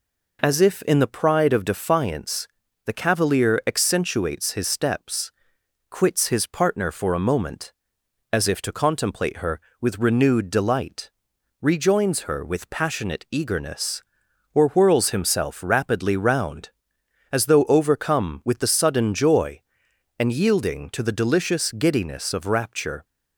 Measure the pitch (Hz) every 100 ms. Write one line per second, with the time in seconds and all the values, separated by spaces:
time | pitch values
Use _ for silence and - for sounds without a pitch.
0 | _ _ _ _ 143 143 196 - - 147
1 | 127 - 160 156 151 120 95 101 - 165
2 | 117 76 - - - _ _ _ - -
3 | 165 175 156 139 117 110 - - - 180
4 | 180 117 85 73 - - 90 - 143 95
5 | - - - _ _ _ _ _ _ -
6 | 185 - - 117 - - 175 - 87 -
7 | 98 87 101 139 78 65 - _ _ _
8 | _ _ _ 110 101 92 - - 147 156
9 | 113 - 85 - 85 78 _ _ 120 95
10 | 117 117 135 120 95 104 101 127 80 -
11 | - _ _ _ _ _ 135 170 175 208
12 | 202 165 - 73 73 87 - - 160 -
13 | 104 78 - 139 139 87 71 80 - -
14 | _ _ _ _ _ 147 147 185 190 151
15 | - 104 87 101 73 - 90 120 - 107
16 | 95 98 107 135 85 76 - _ _ _
17 | _ _ _ 135 - 151 - 151 151 143
18 | - 147 90 76 123 120 120 - 160 135
19 | 113 98 151 143 73 71 _ _ _ _
20 | _ _ 120 123 214 202 98 71 73 -
21 | 117 110 117 170 - 170 - 110 160 147
22 | 82 67 - 95 98 113 117 - - 71
23 | _ _ _